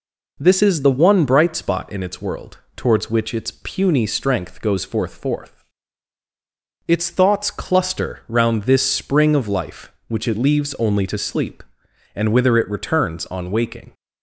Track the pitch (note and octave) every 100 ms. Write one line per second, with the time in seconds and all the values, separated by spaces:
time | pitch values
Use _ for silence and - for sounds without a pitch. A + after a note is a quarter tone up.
0 | _ _ _ _ D3+ F#3+ G#3 E3 C#3 B2+
1 | F3 G#3 D3 C3+ E3+ - - F#2 - G2
2 | F2+ - G2+ C2+ A1 - _ - B2 G#2+
3 | - A2+ A2 A2+ - - - - F#3+ C#3+
4 | A2 - C#3 A#2+ F2+ - A2 F#2+ - A2+
5 | F2 - C3+ - - _ _ _ _ _
6 | _ _ _ _ _ _ _ _ - E3
7 | - - F#3+ G3+ - - - F#3 F3+ -
8 | D#2 B1+ - A#2 A#2 A2 G2+ C3 - -
9 | - C#3+ D3+ D3+ G#2+ G2 D#2 - - _
10 | _ A2+ - G#2+ C3+ D3 C#3+ - A2 G2+
11 | F#2+ G#2 - - - - - _ _ _
12 | _ - G#2+ A2+ B2+ A#2 F#2 G2+ - D#3+
13 | G2+ E2 - F#2 F2+ G#2+ A#2 - - _
14 | _ _